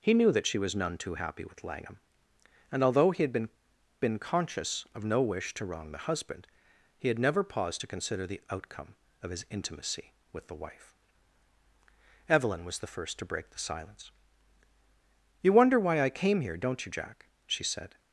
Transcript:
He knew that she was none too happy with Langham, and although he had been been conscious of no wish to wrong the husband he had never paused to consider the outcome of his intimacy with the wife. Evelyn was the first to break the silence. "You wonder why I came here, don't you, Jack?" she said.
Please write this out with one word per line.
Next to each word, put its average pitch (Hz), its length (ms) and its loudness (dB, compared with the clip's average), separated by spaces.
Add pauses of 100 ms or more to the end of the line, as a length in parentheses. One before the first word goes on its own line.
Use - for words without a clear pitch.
He 220 140 6
knew 233 160 8
that 110 160 2
she - 100 0
was 98 180 0
none 87 220 -2
too 87 160 -8
happy 82 320 -6
with - 180 -16
Langham, - 360 -10 (720)
and 135 120 2
although 139 280 6
he 170 120 0
had 139 80 0
been 113 180 -2 (500)
been 110 180 0
conscious - 800 -4
of 107 80 -10
no 107 180 2
wish 95 320 -2
to - 100 -8
wrong 80 280 -8
the 73 180 -8
husband - 380 -8 (500)
he - 100 -4
had 117 120 0
never 147 240 2
paused 90 400 -4
to - 60 -10
consider 95 380 -6
the 92 140 -8 (100)
outcome - 460 -10 (260)
of - 80 -8
his 87 220 -8
intimacy - 640 -10 (180)
with - 160 -12
the - 80 -12
wife. - 400 -14 (1300)
Evelyn 117 340 4
was 87 160 -8
the - 80 -8
first - 320 -8
to - 60 -6
break 85 240 -6
the - 100 -14
silence. 82 520 -10 (1300)
"You 185 100 6
wonder 247 300 8
why 170 180 2
I 135 100 4
came 196 300 2
here, 98 160 -2
don't 127 300 -2
you, 92 60 -10
Jack?" - 360 -10 (180)
she - 200 -4
said. - 320 -8 (160)